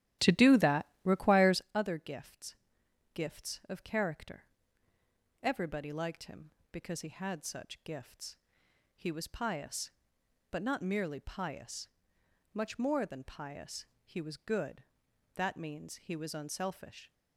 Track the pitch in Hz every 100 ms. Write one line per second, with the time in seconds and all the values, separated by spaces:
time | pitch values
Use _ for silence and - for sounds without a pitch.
0 | _ _ - 175 254 254 156 143 - _
1 | 185 190 - 196 190 180 - 214 202 160
2 | - 143 - - - - _ _ _ _
3 | _ - 156 - - - - 185 - 220
4 | 190 151 - - _ _ _ _ _ _
5 | _ _ _ _ 240 269 165 147 147 151
6 | 165 160 - - 156 _ _ 170 - 170
7 | 160 - 190 165 - - - - - 151
8 | 120 - - - _ _ _ _ _ _
9 | 180 156 - - 233 156 - - - _
10 | _ _ _ _ _ 175 214 277 185 208
11 | 175 139 - - 175 - - - - _
12 | _ _ _ _ _ 208 220 - 262 294
13 | 220 131 - - 143 143 - - - _
14 | _ 180 156 147 - 214 151 - _ _
15 | _ _ _ - 185 - 160 147 165 -
16 | - 160 156 156 147 - 190 185 - -
17 | - _ _